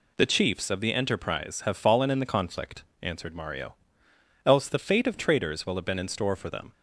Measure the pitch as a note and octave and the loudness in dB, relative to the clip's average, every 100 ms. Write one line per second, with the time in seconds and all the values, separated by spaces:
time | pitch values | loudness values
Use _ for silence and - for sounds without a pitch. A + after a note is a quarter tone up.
0 | _ - F3 - F#3 F#2 - F#2+ A2 B2 | _ 2 2 4 2 0 -2 -2 0 0
1 | C3 A2 - D#2 D#2 - - G2 A2 A#2 | 0 -2 0 -2 -4 -4 -4 2 4 4
2 | C3+ C3+ B2+ G2+ G#2+ - - - - _ | 4 0 0 0 -2 -6 -8 -12 -20 _
3 | F2 E2 E2+ E2 D#2 C2+ C2 - _ _ | -8 -8 -10 -10 -8 -8 -10 -14 _ _
4 | _ _ _ _ - C#3 - C#3+ - G3+ | _ _ _ _ 6 6 4 -6 0 2
5 | B3 - - C#3+ D#2 D#2 - F#2 F2 F#2 | 2 -2 2 2 0 -4 -4 -4 -2 -4
6 | F#2 - G2+ F#2+ F2 - - _ | -4 -2 -2 -2 -4 -10 -12 _